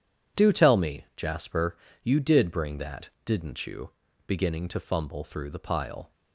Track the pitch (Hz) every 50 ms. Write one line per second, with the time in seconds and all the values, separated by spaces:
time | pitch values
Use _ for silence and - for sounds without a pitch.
0 | _ _ _ _ _ _ _ - 208 214 - - 165 143 120 98 87 78 73 73
1 | - _ _ - - 80 78 80 - - - 82 82 85 - _ _ - _ _
2 | _ 113 131 151 139 - 156 139 104 85 - 87 78 73 73 69 71 73 71 -
3 | - - _ _ _ - 113 95 82 73 - - - 53 50 52 69 - _ _
4 | _ _ _ _ _ - 98 85 95 85 80 80 87 85 - - - - 92 85
5 | 78 71 80 73 71 - - 78 71 71 78 80 - - 87 78 69 57 50 -
6 | - _ _ _ _ _